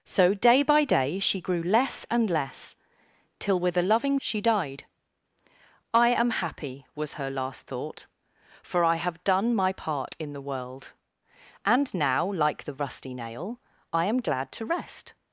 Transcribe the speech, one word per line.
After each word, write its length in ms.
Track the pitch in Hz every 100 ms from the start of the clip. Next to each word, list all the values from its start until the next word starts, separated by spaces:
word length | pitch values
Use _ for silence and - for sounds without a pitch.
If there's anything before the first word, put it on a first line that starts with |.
So 280 | - - 180
day 300 | 202 240 254
by 200 | 285 302
day 360 | 285 156 131 190
she 200 | - 190
grew 220 | 180 175
less 460 | 170 214 262 - -
and 200 | 240 220
less, 460 | 165 135 - - - _ _ _ _ _ _
till 220 | - 185
with 180 | 180 180
a 100 | 185
loving 300 | 220 277 277
she 220 | - 208
died. 420 | 214 214 143 139 - _ _ _ _ _ _ _ - _ _
"I 180 | 233 240
am 340 | 240 240 -
happy," 420 | 170 - 139 135 _
was 200 | - 151
her 160 | - 135
last 360 | 135 131 - -
thought, 380 | 127 147 - - _ _ _ _ -
"for 220 | - 180
I 120 | 165 165
have 280 | 175 165
done 300 | - 190 233
my 180 | 226 190
part 420 | 190 - 147 131 -
in 160 | 147
the 120 | 143 139
world, 460 | 131 127 131 - _ _ _ _ _ - -
and 280 | 196 247 285
now, 360 | 180 139 135 180
like 340 | 190 151 -
the 100 | -
rusty 400 | 135 139 - 135
nail, 440 | 127 117 117 185 240 _ _ _
I 140 | 165
am 160 | 180 247
glad 320 | 196 131 135
to 140 | - 226
rest." 480 | 330 - - - _ _